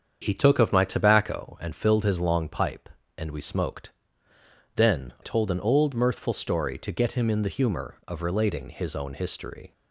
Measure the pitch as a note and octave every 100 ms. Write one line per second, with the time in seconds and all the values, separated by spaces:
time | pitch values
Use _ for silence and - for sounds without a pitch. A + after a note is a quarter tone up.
0 | _ _ - G2 C#3+ C#3+ A2+ F#2+ F#2+ -
1 | G#2 G#2+ - - - - E2+ - G#2+ G#2+
2 | G2+ F2+ F2 E2+ D#2+ - E2+ A#1 - -
3 | _ - D#2 D2 - F#2+ D2+ - - _
4 | _ _ _ _ _ _ _ - A2+ D#2
5 | C2 - - A2+ G#2 F2+ A2 C#3+ D3+ A#2+
6 | B2 A#2+ - A2+ - E2+ C#2+ C2+ - F#2
7 | A#2+ - A2+ G#2+ G2+ - B2+ D2+ C2 -
8 | - D#2+ E2+ G2 A2 D2 B1+ - E2+ D2+
9 | C#2 C2+ F#2 - - - - _ _